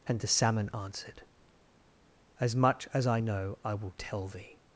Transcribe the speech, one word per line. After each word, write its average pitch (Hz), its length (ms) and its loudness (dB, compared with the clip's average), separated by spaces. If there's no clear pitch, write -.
And 117 120 0
the 110 80 -2
salmon 113 460 4
answered, - 540 -10
"As 120 160 0
much 127 360 4
as 127 140 2
I 117 140 2
know 101 480 -2
I 107 80 -2
will 104 240 -6
tell 98 320 -6
thee. 95 340 -14